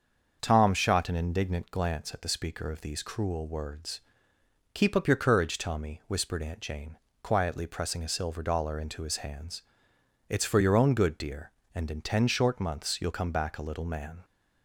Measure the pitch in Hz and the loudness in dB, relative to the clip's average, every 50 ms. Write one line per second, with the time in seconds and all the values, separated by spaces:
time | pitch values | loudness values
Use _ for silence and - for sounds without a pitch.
0 | _ _ _ _ _ _ _ _ - - 113 110 107 101 92 - - - 98 90 | _ _ _ _ _ _ _ _ 2 6 8 8 8 6 4 2 4 4 4 4
1 | 85 - 87 85 85 87 85 95 98 92 90 87 - _ - 95 87 87 80 76 | 4 2 0 0 0 2 2 0 0 2 0 -4 -4 _ -4 -2 0 0 -2 -4
2 | - - - - - 80 - - - 82 - - 82 78 78 - - 78 73 - | -6 -10 -14 -8 -6 -6 -4 -4 -4 -6 -6 -6 -8 -8 -8 -8 -8 -8 -8 -8
3 | - - - - 107 95 87 80 78 78 80 78 76 71 73 78 82 - - - | -8 -8 -4 -2 -2 -2 -2 -4 -4 -4 -6 -6 -6 -6 -10 -10 -10 -10 -12 -12
4 | _ _ _ _ _ _ _ _ _ _ _ _ _ _ _ - 202 196 - 196 | _ _ _ _ _ _ _ _ _ _ _ _ _ _ _ 2 2 4 4 2
5 | - - 135 - - 131 117 98 85 78 - - - 90 78 78 76 76 76 - | 4 4 2 4 4 4 4 4 4 0 -4 -6 -4 -4 -4 -4 -6 -8 -10 -12
6 | _ _ 98 90 - _ 90 82 78 78 80 - - - 78 73 73 78 78 _ | _ _ -4 -4 -2 _ -4 -6 -6 -6 -8 -10 -8 -8 -8 -8 -8 -12 -14 _
7 | _ _ _ _ - - 110 98 90 87 76 - 85 - - - 85 - - 90 | _ _ _ _ -2 0 2 2 2 2 -2 -4 -8 -6 -4 -6 -4 -4 -4 -4
8 | 80 80 - - 92 82 80 82 80 85 85 82 78 78 76 78 78 78 - - | -4 -4 -4 -2 -4 -4 -4 -4 -2 0 0 0 0 -2 -4 -4 -6 -6 -8 -8
9 | 80 78 - - - 76 71 71 76 85 - - _ _ _ _ _ _ _ _ | -6 -6 -6 -6 -6 -8 -8 -10 -10 -12 -12 -14 _ _ _ _ _ _ _ _
10 | _ _ _ _ _ _ 101 101 - - - 107 98 95 98 113 127 143 127 110 | _ _ _ _ _ _ -2 -2 -2 4 4 6 6 8 8 8 6 6 6 4
11 | 98 85 73 _ - 71 69 71 - - _ _ _ _ _ - 80 78 78 78 | 4 2 2 _ -8 -8 -8 -10 -12 -16 _ _ _ _ _ -4 -4 -4 -4 -6
12 | - - - 107 117 123 - - 127 123 123 - 98 85 73 71 - - - - | -4 0 2 2 2 2 2 2 2 0 0 0 -4 -4 -4 -4 -6 -6 -6 -2
13 | 87 87 - - 92 87 80 82 78 76 - - 76 78 76 85 82 85 80 78 | -4 -4 -2 -2 -4 -2 0 -2 -2 -2 -6 -8 -8 -8 -6 -6 -4 -4 -6 -6
14 | 73 73 82 87 90 _ _ _ _ _ _ _ | -8 -10 -14 -16 -18 _ _ _ _ _ _ _